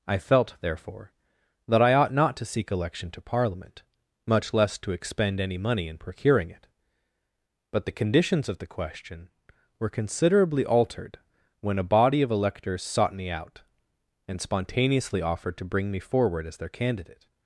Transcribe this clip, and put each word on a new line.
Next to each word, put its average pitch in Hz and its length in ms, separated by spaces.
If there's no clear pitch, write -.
I 98 100
felt, 123 440
therefore, 98 520
that 110 140
I 120 120
ought 139 200
not 139 240
to 120 80
seek - 260
election 87 400
to - 100
Parliament, 113 640
much 110 280
less 107 260
to - 120
expend 98 480
any 95 180
money 98 300
in 80 100
procuring 92 520
it. - 180
But 104 140
the - 60
conditions 139 580
of 95 80
the 90 100
question 82 600
were 110 100
considerably 160 760
altered - 540
when 101 180
a 92 40
body 117 380
of 127 100
electors 101 520
sought 98 320
me 95 140
out, 80 320
and 95 140
spontaneously 123 800
offered 85 360
to 95 80
bring 98 260
me 95 80
forward 87 480
as 80 100
their 85 120
candidate. - 580